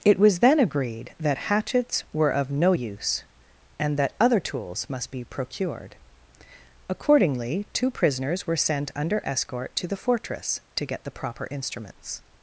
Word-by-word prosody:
It 205 - +7
was 200 -2 +6
then 270 - +7
agreed 130 - 0
that 150 -3 -1
hatchets 235 +4 +1
were 155 -1 +3
of 140 -1 0
no 165 +7 +4
use, 115 - -1 0.5
and 150 -1 0
that 140 -2 +1
other 240 -2 +6
tools 115 - -5
must 130 -2 -5
be 130 -2 -7
procured. 130 +9 -6 0.9
Accordingly, 175 - +3
two 255 +1 +1
prisoners 145 - 0
were 165 0 0
sent 145 -2 +1
under 165 +9 0
escort 130 -1 -3
to 175 - -1
the 200 - -2
fortress 245 +2 -1 0.2
to - - 0
get - - -6
the - - -8
proper 120 - -7
instruments. 120 - -7
150 Hz, 155 wpm, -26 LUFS, 130-205 Hz, 0.9 s, It